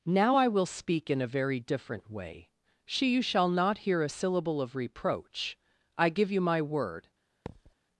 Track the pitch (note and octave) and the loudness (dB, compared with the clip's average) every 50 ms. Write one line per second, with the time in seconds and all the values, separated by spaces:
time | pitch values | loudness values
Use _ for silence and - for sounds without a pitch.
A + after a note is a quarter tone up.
0 | _ E3 F3+ F#3+ G3+ A#3+ C4+ C4+ C4 B3 G#3 G3 F#3 - - - - - E3+ D#3+ | _ 2 4 4 4 6 6 4 4 4 4 2 0 0 -4 -10 -2 -2 -2 -2
1 | - - C#3+ C3 B2+ A#2+ B2 C#3 C3 C3+ C3+ B2 A#2 - D3+ B2+ - - A#2+ G2+ | 0 0 0 0 0 -2 0 -2 0 0 -2 -4 -2 -4 -4 -4 -4 -8 -10 -10
2 | _ G#2+ G#2+ G#2 F2+ E2 E2 E2+ E2+ _ _ _ _ _ _ _ _ - - - | _ -12 -10 -10 -10 -10 -12 -16 -20 _ _ _ _ _ _ _ _ -8 -4 -2
3 | C#4 B3+ B3 B3+ A#3 - - G3+ F3+ F3+ F3+ F3+ F3+ G3 G#3+ - - G3+ F3+ E3+ | 0 2 2 0 0 0 2 2 2 2 2 2 2 0 0 -2 -2 0 0 0
4 | D3+ C#3+ - - - F#3 F#3 F3+ D#3+ E3 D#3 C#3+ C3+ A#2+ C3+ C3 B2 A2 _ - | 0 -2 -2 -2 -2 0 0 0 0 0 -2 -2 -4 -4 -4 -6 -6 -6 _ -4
5 | - F#3 C3+ F2 - _ - - - - - _ _ _ _ _ _ _ _ - | -2 -2 -2 -2 -6 _ -10 -10 -10 -10 -10 _ _ _ _ _ _ _ _ 2
6 | E3 E3+ E3 G3+ G#3 F#3+ G3+ F#3+ F3+ E3+ E3 E3 D3+ C#3+ D3+ D3 A#2+ F#2 E2 E2+ | 2 2 4 2 0 2 2 0 2 2 2 0 0 -2 -2 -2 -2 -4 -6 -10
7 | _ _ _ _ _ _ _ _ _ - - - _ - _ _ _ _ _ | _ _ _ _ _ _ _ _ _ -16 -16 -16 _ -20 _ _ _ _ _